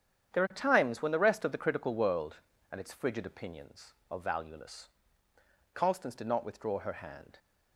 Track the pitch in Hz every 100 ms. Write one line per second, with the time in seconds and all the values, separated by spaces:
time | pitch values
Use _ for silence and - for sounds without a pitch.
0 | _ _ _ 180 185 - 269 247 131 117
1 | 151 160 208 208 156 - - 143 135 113
2 | 104 87 78 - _ _ _ 98 92 -
3 | 135 110 92 - 101 80 71 - - _
4 | _ 90 92 85 80 78 - - - _
5 | _ _ _ _ _ _ _ - 180 180
6 | 131 - 110 120 107 - 110 98 107 -
7 | 110 - - - _ _ _